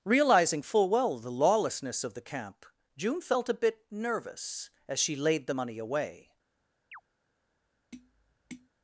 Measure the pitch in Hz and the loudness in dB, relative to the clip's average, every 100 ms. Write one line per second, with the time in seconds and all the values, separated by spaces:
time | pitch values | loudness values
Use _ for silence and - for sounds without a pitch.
0 | 190 254 285 202 170 151 - 220 190 226 | 4 4 8 6 6 0 0 2 4 2
1 | 247 127 120 123 156 220 147 - 131 - | 2 -2 -6 2 4 4 0 -4 -8 -6
2 | 123 117 - 143 104 - - _ _ - | -8 -8 -10 -10 -10 -16 -20 _ _ -6
3 | 196 339 - 254 240 226 226 220 _ 208 | -4 -4 -2 -2 0 0 0 -2 _ -8
4 | 233 214 120 - - - - _ - 135 | -4 -4 -6 -12 -12 -12 -14 _ -8 -4
5 | - 139 151 160 131 135 123 110 110 147 | -2 0 2 2 -2 -4 -4 -8 -4 -4
6 | 110 85 _ _ _ _ _ _ _ - | -4 -8 _ _ _ _ _ _ _ -20
7 | _ _ _ _ _ _ _ _ _ - | _ _ _ _ _ _ _ _ _ -20
8 | _ _ _ _ _ - _ _ | _ _ _ _ _ -20 _ _